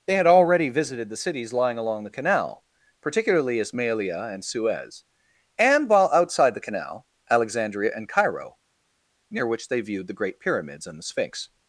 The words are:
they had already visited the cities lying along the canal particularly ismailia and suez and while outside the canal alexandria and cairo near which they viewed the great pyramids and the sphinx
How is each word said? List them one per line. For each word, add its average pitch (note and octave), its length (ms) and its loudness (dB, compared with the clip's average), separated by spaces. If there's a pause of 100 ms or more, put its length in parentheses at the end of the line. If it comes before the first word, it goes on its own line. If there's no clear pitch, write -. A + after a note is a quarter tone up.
they F#3+ 80 2
had F#3 120 4
already E3+ 420 6
visited A#2+ 400 -2
the A2 80 -10
cities B2 360 -6
lying B2 240 0
along A2 260 -4
the G#2 60 -12
canal C3 540 -2 (380)
particularly D3+ 580 2
ismailia G#2+ 760 -4
and F#2+ 100 -10
suez G2+ 600 -4 (540)
and C#4 300 2
while G3 240 6
outside D3 440 4
the - 60 -10
canal E2+ 440 -8 (240)
alexandria G#2+ 680 0
and G#2+ 140 -10
cairo E2+ 480 -2 (720)
near B2+ 180 -4
which A2+ 220 -4
they B2 120 -2
viewed G2 260 -8
the G#2 60 -12
great F#2+ 260 -6
pyramids D#2 460 -6
and D#2+ 140 -14
the - 40 -18
sphinx - 460 -8 (180)